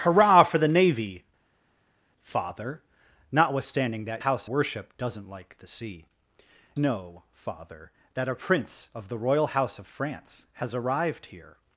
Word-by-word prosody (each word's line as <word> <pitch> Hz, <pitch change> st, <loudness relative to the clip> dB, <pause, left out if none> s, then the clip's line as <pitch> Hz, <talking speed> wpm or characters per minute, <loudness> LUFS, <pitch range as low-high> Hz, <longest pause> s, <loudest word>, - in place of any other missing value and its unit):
Hurrah 185 Hz, +1 st, +9 dB
for 170 Hz, 0 st, +3 dB
the 155 Hz, -1 st, +3 dB
navy, 150 Hz, -, +3 dB, 1.0 s
father, -, -, -6 dB, 0.5 s
notwithstanding 135 Hz, -6 st, +1 dB
that 115 Hz, +2 st, -7 dB
house 125 Hz, -4 st, -2 dB
worship 120 Hz, -5 st, -3 dB
doesn't 115 Hz, -6 st, -7 dB
like 95 Hz, -2 st, -17 dB
the -, -, -22 dB
sea. 95 Hz, -3 st, -12 dB, 0.7 s
"Know, 95 Hz, -12 st, -3 dB
father, -, -, -13 dB, 0.2 s
that 130 Hz, 0 st, -4 dB
a 130 Hz, -, -3 dB
prince 185 Hz, +6 st, -2 dB
of 110 Hz, -4 st, -13 dB
the 120 Hz, -, -6 dB
royal 140 Hz, +6 st, +2 dB
house 135 Hz, -8 st, -2 dB
of 100 Hz, -, -17 dB
France -, -, -9 dB
has 120 Hz, 0 st, -6 dB
arrived 135 Hz, +6 st, -2 dB
here. -, -, -21 dB
125 Hz, 140 wpm, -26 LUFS, 110-150 Hz, 1.0 s, Hurrah